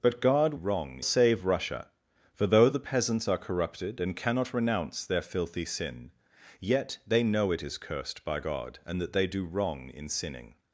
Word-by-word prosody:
But 120 0 +3
God 145 +4 +5
wrong 85 - -3
save 115 - +5
Russia, 95 -2 -1 0.5
for - - +1
though 115 +3 +8
the 140 0 -2
peasants 120 -4 0
are 95 - +2
corrupted 90 -1 -4
and 90 0 -2
cannot 125 +3 -1
renounce 115 -2 -1
their - - 0
filthy 85 -1 -4
sin, - - -6 0.5
yet 130 +8 0
they 115 +1 +4
know 105 -4 +2
it 85 - -2
is 75 - -6
cursed - - -7
by - - -3
God - - -6
and 90 +1 -4
that - - -5
they 95 -1 +3
do 95 +1 -4
wrong 85 -8 -3
in 75 +2 -11
sinning. 70 -6 -5
95 Hz, 180 wpm, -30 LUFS, 85-120 Hz, 0.5 s, though